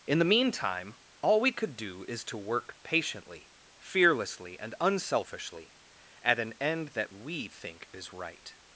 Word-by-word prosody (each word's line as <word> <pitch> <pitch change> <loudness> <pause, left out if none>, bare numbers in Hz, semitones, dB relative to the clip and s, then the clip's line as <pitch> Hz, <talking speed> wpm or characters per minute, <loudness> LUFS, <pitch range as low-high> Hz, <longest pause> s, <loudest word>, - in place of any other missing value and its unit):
In 145 +3 +3
the 170 - +6
meantime, 170 - +2 0.3
all 215 - +6
we 260 +4 +5
could 220 - -5
do 95 -4 -9
is 120 -2 -6
to - - -7
work 110 +4 -4
patiently, 165 -1 -2 0.3
fearlessly, 165 - +2
and 110 +2 -9
unselfishly, 190 +1 -1 0.5
at 120 -1 +4
an 115 -1 -3
end 155 +2 -1
that 110 -7 -3
we 135 - -7
think - - -13
is - - -11
right. - - -12
135 Hz, 150 wpm, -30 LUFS, 110-175 Hz, 0.5 s, the